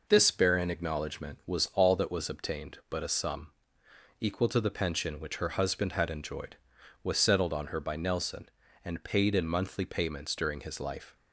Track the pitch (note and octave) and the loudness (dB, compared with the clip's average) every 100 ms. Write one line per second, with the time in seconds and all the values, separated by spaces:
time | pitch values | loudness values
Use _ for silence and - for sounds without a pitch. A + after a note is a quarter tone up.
0 | _ G#3 - - F2+ F2+ F2 E2+ E2 D#2 | _ 6 6 6 4 4 0 -2 -2 -2
1 | D#2 - D2 D2+ - F2 - - F#2 F#2+ | -2 -6 -10 -10 -4 -2 0 6 6 6
2 | F2 E2+ - D2+ - D2 D2+ - _ E2 | 2 -2 -4 -6 -6 -6 -8 -16 _ -6
3 | D#2+ - D#2+ D2 D#2 _ _ _ _ - | -2 -2 -2 -6 -10 _ _ _ _ -20
4 | - _ G#2+ - A#2 A#2+ G#2 - F#2 E2 | -20 _ -4 0 0 2 0 0 -2 0
5 | E2 D2+ D#2 - E2+ - F#2+ - F#2+ - | -4 -6 -8 -4 -2 0 0 0 -2 0
6 | E2+ D#2 - C#2+ - - _ _ - _ | -2 -2 -8 -8 -10 -16 _ _ -20 _
7 | F#2+ F#2 - G2 F2 D2+ D2 D#2+ D2+ D#2 | -2 2 4 4 2 -2 -4 -6 -4 -2
8 | F2+ F2+ - - - _ _ _ F2+ E2+ | 0 0 -2 -8 -16 _ _ _ -8 -8
9 | - G2+ G2+ G2+ E2 E2+ G2 - F#2 - | 0 2 4 2 0 -2 -2 -4 -4 -2
10 | E2 C#2+ C2 - D#2 D2 - - C#2+ C#2+ | -4 -4 -8 -4 -4 -4 -8 -6 -6 -8
11 | - _ _ | -14 _ _